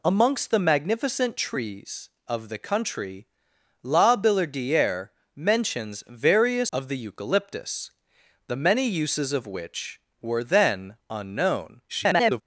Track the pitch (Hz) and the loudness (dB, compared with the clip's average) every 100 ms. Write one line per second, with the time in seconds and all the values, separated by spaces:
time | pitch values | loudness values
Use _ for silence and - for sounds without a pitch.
0 | 175 196 240 269 - 214 175 147 156 226 | 2 2 0 -2 0 0 2 2 0 -2
1 | 269 - 247 - - - 113 98 - - | -2 -2 -2 -2 -6 -4 -6 -8 -12 -16
2 | - _ - 117 110 110 - 208 233 - | -16 _ -6 -6 -4 -10 -2 -2 -2 -6
3 | 98 95 - _ _ _ _ _ 123 156 | -8 -10 -18 _ _ _ _ _ 2 6
4 | 208 240 214 202 165 135 127 156 113 92 | 6 6 4 2 0 -2 0 2 2 0
5 | 98 _ _ - 175 233 233 - 107 104 | -6 _ _ -4 0 0 0 -4 -6 -10
6 | - 120 143 208 240 247 247 139 131 135 | -14 2 4 6 4 0 -2 -4 -4 -6
7 | 110 - 104 190 202 85 - - - _ | -6 -8 0 0 0 -10 -8 -12 -12 _
8 | _ _ _ _ - 127 160 233 262 180 | _ _ _ _ -8 0 2 2 0 0
9 | 151 - 139 139 117 95 85 - - - | -2 -2 -2 -2 -4 -8 -8 -10 -12 -14
10 | _ _ 113 117 120 190 170 95 95 110 | _ _ -4 -2 2 4 4 0 -8 -16
11 | _ 110 98 104 185 120 82 - _ - | _ -8 -6 -2 0 0 -6 -18 _ -2
12 | 190 175 233 117 | 2 4 4 2